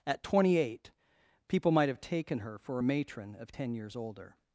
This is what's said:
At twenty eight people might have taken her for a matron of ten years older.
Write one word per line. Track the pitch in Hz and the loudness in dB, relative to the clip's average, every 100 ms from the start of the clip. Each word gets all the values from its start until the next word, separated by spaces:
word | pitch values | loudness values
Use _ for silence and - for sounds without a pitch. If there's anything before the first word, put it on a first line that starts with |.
At | - 139 | -4 -6
twenty | - 196 190 170 | 2 4 6 4
eight | 131 117 - _ _ _ _ _ _ | 0 -6 -16 _ _ _ _ _ _
people | 185 175 | 2 4
might | 160 143 | 4 4
have | 127 | 0
taken | - 170 156 131 | -6 -6 -4 -6
her | 107 107 | -6 -12
for | - 127 | -6 0
a | |
matron | 123 143 139 - 101 | 2 0 -2 -8 -12
of | 104 113 | -14 -14
ten | - 131 | -8 -6
years | 117 107 120 | -6 -8 -10
older. | 113 104 92 _ _ | -10 -12 -18 _ _